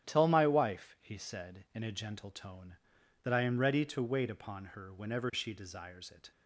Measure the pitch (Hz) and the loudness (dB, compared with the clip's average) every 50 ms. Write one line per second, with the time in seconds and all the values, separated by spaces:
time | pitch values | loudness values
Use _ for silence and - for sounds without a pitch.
0 | _ - - 156 160 165 170 160 151 147 143 151 131 110 92 - - - - _ | _ 4 6 6 8 8 8 8 6 8 6 6 4 4 0 -6 -10 -20 -20 _
1 | _ - 107 98 - - - 98 87 90 90 95 98 _ _ 110 110 113 104 95 | _ -12 -12 -10 -10 -10 -10 -10 -10 -10 -14 -16 -18 _ _ -6 -6 -6 -6 -6
2 | 113 107 107 95 - 101 98 - - 98 92 92 92 90 85 _ _ _ _ _ | -6 -8 -8 -8 -10 -14 -14 -12 -14 -12 -14 -14 -16 -18 -18 _ _ _ _ _
3 | _ _ _ _ _ 127 123 123 123 123 123 120 131 139 139 147 147 143 - 139 | _ _ _ _ _ 2 2 4 4 2 2 4 4 4 4 2 0 0 -2 -4
4 | 123 117 131 135 127 110 104 - - - 101 95 95 92 - 104 95 95 95 92 | -2 0 0 0 0 -2 -4 -10 -10 -12 -10 -10 -12 -14 -14 -14 -14 -14 -12 -8
5 | 104 107 117 123 117 123 - - - 117 104 87 101 87 90 90 87 90 90 92 | -6 -4 -2 -2 -2 -2 -2 -2 -4 -4 -8 -8 -12 -12 -12 -12 -12 -12 -14 -14
6 | 92 - 85 80 - - _ _ _ | -16 -18 -18 -20 -20 -20 _ _ _